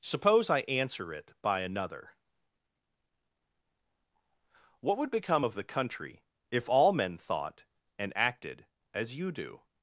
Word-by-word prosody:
Suppose 215 +2 +4
I 140 - +4
answer 130 -11 -2
it - - -13
by 100 -2 +2
another: 95 0 -6 2.6
What 200 - +1
would 295 - -2
become 180 - +2
of 120 -2 0
the 100 0 -6
country 130 -3 -5 0.3
if 120 0 -1
all 190 +9 +8
men 95 - -1
thought - - -5 0.3
and 100 -1 -4
acted 125 0 0 0.3
as 115 +4 -4
you 185 +4 -4
do?" 170 - -10
130 Hz, 130 wpm, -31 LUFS, -, 2.6 s, all